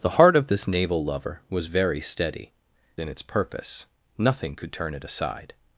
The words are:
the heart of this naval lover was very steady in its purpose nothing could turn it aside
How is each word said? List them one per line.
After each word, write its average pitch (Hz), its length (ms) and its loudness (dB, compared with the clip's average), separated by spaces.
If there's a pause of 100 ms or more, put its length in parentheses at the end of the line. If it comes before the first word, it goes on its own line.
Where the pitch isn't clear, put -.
the 92 100 0
heart 170 240 8
of 139 120 4
this - 200 0
naval 87 380 0
lover 71 440 -6
was 87 180 -2
very 85 340 0
steady - 520 -4 (480)
in 80 100 -6
its - 120 -8
purpose - 640 -4 (320)
nothing 104 380 0
could - 160 -10
turn 78 240 -6
it 71 80 -10
aside - 500 -6 (240)